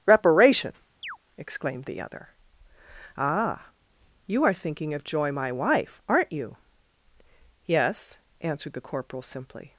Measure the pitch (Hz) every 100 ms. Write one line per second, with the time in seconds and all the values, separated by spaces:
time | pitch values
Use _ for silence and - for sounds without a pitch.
0 | - 214 175 160 254 - - - _ _
1 | - - _ - - - 143 127 139 -
2 | - - - _ _ _ - - - -
3 | - - 139 170 220 - - _ _ _
4 | _ _ - 220 226 180 165 147 151 147
5 | - 156 147 139 131 123 180 302 - -
6 | - 285 - 151 113 117 _ _ _ _
7 | _ _ _ - - _ - 165 127 214
8 | - - _ _ 165 143 151 139 - 135
9 | - 131 - 135 131 - 147